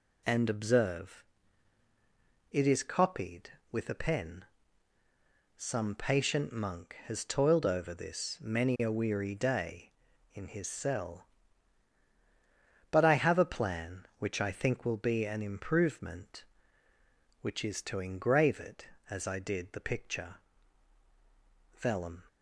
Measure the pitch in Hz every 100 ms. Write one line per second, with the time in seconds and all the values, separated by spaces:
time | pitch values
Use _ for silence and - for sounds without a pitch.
0 | _ _ - 120 113 104 107 123 101 85
1 | 90 - _ _ _ _ _ _ _ _
2 | _ _ _ _ _ 143 139 131 - -
3 | 185 - 90 85 - - _ 117 - 120
4 | - 151 82 85 - _ _ _ _ _
5 | _ _ _ _ _ _ - 123 107 101
6 | - 139 - 151 147 113 101 87 92 -
7 | - 110 - - 143 165 104 90 87 85
8 | 90 - - - 113 113 127 123 113 110
9 | 113 101 101 101 127 120 82 85 - _
10 | _ _ _ - 92 104 92 - 139 123
11 | 87 85 - _ _ _ _ _ _ _
12 | _ _ _ _ _ _ _ _ _ 160
13 | 160 143 160 175 170 - 104 85 82 90
14 | - _ 101 - 101 95 135 123 120 110
15 | 120 117 104 107 104 101 - 160 170 -
16 | 85 85 92 - - _ _ _ _ _
17 | _ _ _ _ 113 - 110 98 - 98
18 | 92 95 117 139 151 101 95 - - -
19 | - 98 - 95 95 95 90 - - 120
20 | - - 87 - _ _ _ _ _ _
21 | _ _ _ _ _ _ _ - 123 101
22 | 85 82 - _